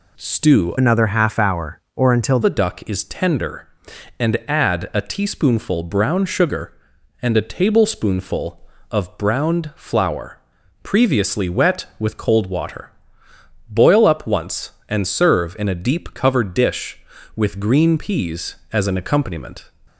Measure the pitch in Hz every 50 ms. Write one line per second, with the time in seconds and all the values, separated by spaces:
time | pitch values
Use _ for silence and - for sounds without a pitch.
0 | _ _ _ - - - - - - 107 98 107 85 87 - - 131 120 117 110
1 | 113 101 101 113 110 110 - - 107 98 92 85 82 73 - _ _ _ _ -
2 | 131 127 123 120 110 - 135 123 107 104 156 - 92 90 - - - - 104 -
3 | - _ - - 185 180 160 101 85 73 - - - _ _ _ _ - - -
4 | - - - _ 120 113 107 - - - 147 156 135 101 90 87 92 - - 104
5 | - - - - 101 101 - - - 131 120 107 - - 92 85 85 85 95 98
6 | 107 123 165 190 196 - - - 180 147 - - - - _ _ _ _ _ _
7 | _ _ _ _ - 123 110 110 107 - - - 180 220 208 226 220 202 - -
8 | - 101 95 92 - - - 78 76 85 - - - - - - - _ - 107
9 | 92 - - - 101 101 113 131 151 160 170 175 156 151 - - - - - 110
10 | 95 85 78 69 57 - - _ _ _ _ _ _ _ _ _ _ - - 214
11 | 247 208 156 104 95 - - 107 95 90 87 107 147 180 185 - - - _ -
12 | 110 107 - - - - 113 113 101 92 92 87 76 - - - - - _ _
13 | _ _ _ _ _ - - - - - - - - - 107 110 120 156 190 220
14 | 233 170 156 - - 117 107 85 80 - - - - - _ _ _ _ 107 104
15 | 95 - - - 170 175 123 90 87 82 90 - 104 101 92 87 90 120 147 180
16 | - - - - - 135 127 127 113 95 87 127 123 95 - - - - - -
17 | _ _ - - - - - 110 110 101 - 98 98 107 127 147 165 165 165 156
18 | - - 202 151 95 82 80 87 - - - - - _ - 110 98 101 92 92
19 | 87 - 143 147 139 - 87 80 62 - - - - - _ _ _ _ _